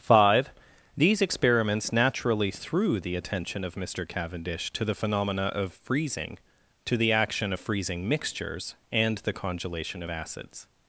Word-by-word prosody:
Five, 105 -3 +7 0.5
These 200 +8 +5
experiments 115 - +3
naturally 115 -3 +3
threw 165 - 0
the 90 0 -4
attention 95 +1 -4
of 90 0 -7
Mister 90 -2 -5
Cavendish 85 0 -5
to 115 - -2
the 110 -1 -1
phenomena 100 -2 -1
of 100 -3 -2
freezing, 135 - -3 0.5
to 120 - +1
the 115 0 +4
action 110 -2 +2
of 90 - -2
freezing 95 -2 -3
mixtures, 150 +3 -3 0.2
and 110 -1 +3
the - - -2
congelation 90 -2 -6
of 85 - -7
acids. 80 -2 -8
100 Hz, 145 wpm, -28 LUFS, 90-115 Hz, 0.5 s, Five